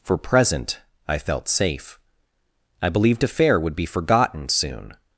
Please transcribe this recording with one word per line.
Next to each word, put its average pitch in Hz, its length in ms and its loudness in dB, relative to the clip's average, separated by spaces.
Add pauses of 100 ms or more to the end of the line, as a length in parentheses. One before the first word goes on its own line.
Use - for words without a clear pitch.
For 92 160 0
present 82 600 0 (280)
I 76 100 -2
felt 71 300 -4
safe. - 520 -4 (800)
I 92 80 0
believed 113 340 2
affair 135 360 2
would 80 160 -2
be 85 100 -2
forgotten 85 640 0
soon. 58 440 -4 (240)